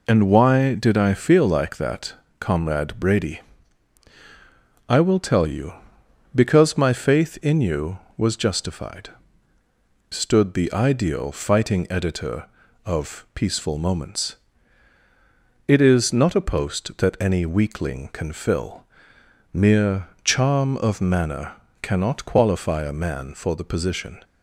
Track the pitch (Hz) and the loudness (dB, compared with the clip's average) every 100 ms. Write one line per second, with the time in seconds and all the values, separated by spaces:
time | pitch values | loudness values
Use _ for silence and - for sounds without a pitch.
0 | - 113 98 104 127 131 135 113 113 107 | 2 2 6 6 6 4 0 0 2 2
1 | 101 98 - 180 120 78 73 - 60 - | 2 0 2 4 4 0 -2 -6 -8 -6
2 | - - _ _ - 87 80 76 73 - | -12 -18 _ _ -2 -2 0 -2 -4 -4
3 | 92 101 82 82 - _ _ _ _ _ | 0 0 -2 -10 -18 _ _ _ _ _
4 | _ - - - - _ _ _ - 123 | _ -20 -20 -20 -20 _ _ _ 0 2
5 | 175 190 - 101 78 69 71 - - _ | 4 0 2 2 2 -4 -10 -14 -20 _
6 | _ _ _ 127 123 156 156 - 135 123 | _ _ _ 0 4 6 4 2 0 0
7 | - 147 160 - 147 156 104 73 78 95 | 2 2 0 -4 0 0 0 -2 -4 -8
8 | _ - 113 110 110 - - - - - | _ -2 -2 0 -2 -2 -8 -10 -14 -14
9 | - - _ _ _ _ _ _ _ _ | -20 -20 _ _ _ _ _ _ _ _
10 | _ - - 113 98 92 85 98 131 131 | _ -10 2 2 2 -2 -2 0 0 0
11 | 92 67 67 - - 104 110 95 85 92 | -2 -4 -8 -10 0 0 2 -2 -2 -4
12 | 87 - 71 64 - _ _ _ - 82 | -4 -6 -8 -8 -12 _ _ _ -4 -4
13 | 69 - _ - 101 - - 76 87 90 | -4 -14 _ -6 -4 -4 -6 -4 -2 -2
14 | 64 - - - _ _ _ _ _ _ | -6 -8 -10 -10 _ _ _ _ _ _
15 | _ _ _ _ _ _ - 143 139 127 | _ _ _ _ _ _ 2 6 6 6
16 | - 120 156 196 - 78 71 - - - | 2 2 2 2 0 -2 -2 -8 -12 -2
17 | 95 - 98 92 82 92 107 - 73 65 | -2 0 0 0 0 0 0 -2 -8 -8
18 | 69 - 78 76 - 80 55 - _ _ | -12 -10 -10 -6 -2 -2 -4 -16 _ _
19 | _ _ _ _ _ 90 101 107 104 98 | _ _ _ _ _ 2 4 4 2 -2
20 | 90 _ - - 135 139 135 135 113 98 | -8 _ -4 0 0 0 -2 -2 -2 0
21 | 92 90 80 69 78 - _ _ - 92 | 0 0 -2 -6 -12 -16 _ _ -4 -2
22 | 98 143 - 131 113 85 - 78 73 76 | -2 -4 0 2 2 0 -4 -4 -4 -6
23 | 85 67 67 71 90 80 85 90 90 85 | -6 -6 -10 -8 -6 -6 -6 -4 -4 -6
24 | - - _ _ | -10 -18 _ _